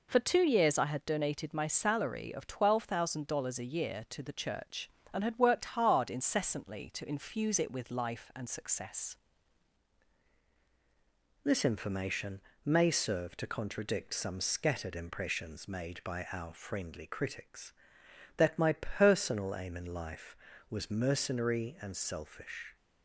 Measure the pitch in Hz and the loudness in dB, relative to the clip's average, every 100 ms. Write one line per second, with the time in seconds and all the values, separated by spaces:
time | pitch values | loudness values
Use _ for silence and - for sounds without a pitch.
0 | _ 247 - 359 349 220 156 147 143 147 | _ 2 4 4 6 6 6 4 0 0
1 | - 151 147 147 151 156 151 - 214 220 | 0 0 0 -2 -4 -4 -2 0 2 2
2 | 143 - 117 - - - 208 220 - 180 | 0 -4 -8 -10 -12 2 4 4 2 -2
3 | 170 156 147 147 127 127 123 160 123 95 | 0 -2 -2 0 0 -4 -4 -2 -2 -4
4 | 113 - 139 - - 104 - - - _ | -8 -10 -8 -6 -6 -6 -8 -10 -12 _
5 | - - 220 226 240 233 - - 226 151 | -8 -4 -4 4 4 6 -2 2 6 6
6 | 120 127 - 208 - 147 - 104 - - | 4 -2 0 0 -2 -6 -8 -10 -8 -10
7 | - 147 - 220 214 202 - 131 120 123 | -6 -6 -4 -2 0 0 0 -4 -4 -2
8 | 120 117 - 131 123 - - - 92 - | -2 -4 -10 -12 -8 -8 -6 -6 -6 -8
9 | - - _ _ _ _ _ _ _ _ | -10 -12 _ _ _ _ _ _ _ _
10 | _ _ _ _ _ _ _ _ _ _ | _ _ _ _ _ _ _ _ _ _
11 | _ _ _ _ 143 - 135 104 101 95 | _ _ _ _ 0 4 2 2 -2 -2
12 | 95 - 101 95 - _ 143 165 170 - | -2 -4 -6 -10 -14 _ 2 4 4 2
13 | - 92 87 - - - 107 - 101 101 | 0 -2 -2 -8 -6 -4 -4 -6 -4 -4
14 | - - 101 92 - - 156 127 98 85 | -4 -6 -4 -4 -4 0 0 -2 -6 -6
15 | 85 - 90 - 87 78 - 92 85 90 | -8 -6 -4 -4 -6 -12 -8 -6 -6 -8
16 | - 87 87 92 85 - - 104 87 87 | -6 -6 -6 -6 -8 -10 -6 -6 -6 -10
17 | 80 - 143 - - - - _ - - | -10 -4 -4 -6 -16 -18 -18 _ -20 -20
18 | - - - - 160 - 160 - - - | -20 -20 -20 4 4 6 2 2 -4 8
19 | 202 190 - 110 95 98 92 87 90 87 | 8 8 2 -2 -2 -4 -6 -6 -6 -6
20 | 82 80 - - - - _ 110 - 107 | -6 -8 -14 -20 -20 -20 _ -6 -2 0
21 | 127 139 - 123 117 117 113 156 101 92 | 2 2 0 0 2 0 -2 -6 -8 -6
22 | - 87 76 - - - - - _ _ | -4 -6 -8 -14 -12 -12 -12 -18 _ _